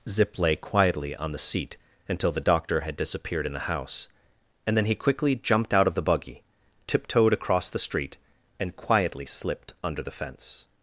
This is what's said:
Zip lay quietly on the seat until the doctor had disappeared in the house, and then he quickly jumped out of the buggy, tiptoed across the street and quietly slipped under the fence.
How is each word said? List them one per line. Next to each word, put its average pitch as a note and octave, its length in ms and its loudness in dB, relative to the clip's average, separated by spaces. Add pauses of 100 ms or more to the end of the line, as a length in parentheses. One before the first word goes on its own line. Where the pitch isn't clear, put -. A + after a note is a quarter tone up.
Zip G#2 300 0
lay E2 160 4
quietly D#2+ 600 0
on D#2 160 -6
the D2 60 -6
seat - 400 -2 (320)
until F2+ 220 0
the D#2 100 -4
doctor E2 400 2
had D2+ 140 -8
disappeared D#2+ 500 -4
in C#2+ 80 -4
the C#2 160 -6
house, D2 400 -6 (560)
and G#2+ 100 0
then A2 100 2
he G#2+ 100 0
quickly C#3 400 0
jumped A2+ 380 0
out G2 140 6
of F2 80 2
the F2+ 60 0
buggy, E2 420 0 (440)
tiptoed - 460 4
across F#2 360 0
the - 100 -4
street - 380 -2 (420)
and F2+ 180 -4
quietly F2 480 0
slipped - 480 -6 (100)
under D2+ 200 -4
the C#2 80 -8
fence. - 560 -10 (160)